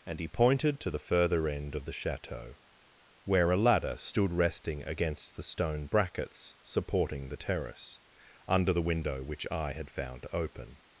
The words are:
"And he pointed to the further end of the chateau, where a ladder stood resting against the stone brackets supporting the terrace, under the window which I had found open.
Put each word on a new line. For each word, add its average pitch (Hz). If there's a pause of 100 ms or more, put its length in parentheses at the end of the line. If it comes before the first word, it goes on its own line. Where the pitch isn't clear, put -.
"And 80
he 80
pointed 135
to 90
the 76
further 85
end 73
of 71
the 76
chateau, 60 (680)
where 90
a 92
ladder 90
stood 98
resting 82
against 78
the 80
stone 76
brackets -
supporting 78
the 71
terrace, - (480)
under 95
the 85
window 76
which 73
I 78
had 71
found 64
open. 69 (220)